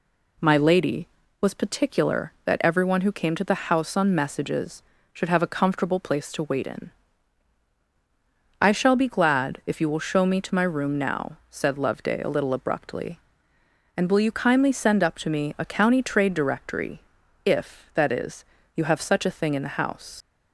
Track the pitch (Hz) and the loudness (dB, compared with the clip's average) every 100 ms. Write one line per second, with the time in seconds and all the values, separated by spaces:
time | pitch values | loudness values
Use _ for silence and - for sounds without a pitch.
0 | _ _ _ _ 156 151 151 180 - - | _ _ _ _ 2 4 6 4 2 -4
1 | 175 _ _ _ 202 - 208 - 285 - | -10 _ _ _ -2 -2 -6 -2 -2 0
2 | 151 - 160 _ - - 165 170 185 185 | 0 0 -6 _ -4 2 2 2 0 2
3 | 202 - 160 165 196 190 - 165 160 196 | 0 -2 -4 -2 -2 -2 0 0 0 0
4 | 196 170 143 - 147 147 170 - _ _ | 2 2 0 -4 -4 -4 -6 -12 _ _
5 | _ - 170 175 170 - 190 185 180 185 | _ -6 0 2 0 0 0 0 -2 -2
6 | - 147 - - 151 135 82 - - _ | -2 -4 -4 -8 -4 -4 -4 -10 -14 _
7 | _ _ _ _ _ _ _ _ _ _ | _ _ _ _ _ _ _ _ _ _
8 | _ _ _ _ _ _ 196 214 269 254 | _ _ _ _ _ _ 2 4 4 4
9 | 262 - 160 135 135 - - 151 156 156 | 0 2 4 4 0 -6 -8 -4 -2 -2
10 | - 190 185 190 - 185 180 151 143 143 | 0 2 2 0 -2 0 0 -2 -2 -2
11 | 135 - - 160 _ - 143 139 135 - | -2 -4 -8 -14 _ -2 -2 0 -2 -2
12 | - - - 147 139 127 - - - - | -2 -2 -2 -2 -2 -2 -2 -4 -6 -8
13 | - 170 _ _ _ _ _ _ _ - | -8 -10 _ _ _ _ _ _ _ -4
14 | 180 202 220 - 247 254 277 254 220 208 | 2 2 2 2 2 4 4 2 2 4
15 | 170 - 160 156 147 - 165 - 214 262 | 2 -2 -4 -2 -4 -6 -6 2 4 4
16 | 247 214 196 165 139 127 - 80 - - | 2 2 2 2 -2 -2 -6 -6 -6 -10
17 | _ _ _ _ - 156 - - _ - | _ _ _ _ 0 0 -2 -20 _ 0
18 | 147 123 - - _ _ _ - 156 156 | 0 0 -4 -12 _ _ _ -4 0 -2
19 | - 196 190 - 156 143 139 - - - | 0 0 0 -2 -4 -2 -4 -4 -4 -6
20 | - - _ _ _ | -16 -20 _ _ _